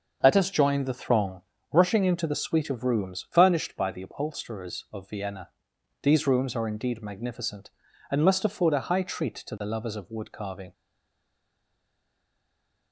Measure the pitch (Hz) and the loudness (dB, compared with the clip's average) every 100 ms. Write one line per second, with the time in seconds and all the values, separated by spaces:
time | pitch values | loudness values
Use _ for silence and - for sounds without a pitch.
0 | _ _ 135 196 190 - 143 139 135 127 | _ _ 4 6 2 2 2 2 -2 -6
1 | - 117 98 90 _ _ _ 151 180 214 | 2 2 2 -6 _ _ _ 4 4 4
2 | 185 170 151 147 - 160 147 123 127 117 | 2 0 0 -2 0 0 0 -2 2 2
3 | 92 92 - - 185 170 - - 95 90 | 0 -8 0 4 6 4 -4 -4 -4 -4
4 | 92 - 151 151 - 104 90 - - 104 | -12 -6 -6 -6 -10 -8 -8 -10 -10 -12
5 | 92 104 101 98 87 _ _ _ _ _ | -8 -6 -6 -8 -14 _ _ _ _ _
6 | 139 151 143 127 131 120 113 107 127 110 | 2 2 4 2 2 -2 -2 -2 -4 -4
7 | 104 101 120 - - 101 - _ _ _ | -8 -6 -8 -6 -8 -10 -18 _ _ _
8 | _ 143 165 185 - - 165 143 - 180 | _ 2 2 2 -2 2 2 2 0 -2
9 | - - 139 - - 110 104 113 113 104 | -2 -4 -4 -6 -12 -8 -4 -4 -4 -8
10 | 92 110 104 - 101 92 92 _ _ _ | -8 -8 -8 -8 -8 -8 -12 _ _ _
11 | _ _ _ _ _ _ _ _ _ _ | _ _ _ _ _ _ _ _ _ _
12 | _ _ _ _ _ _ _ _ _ | _ _ _ _ _ _ _ _ _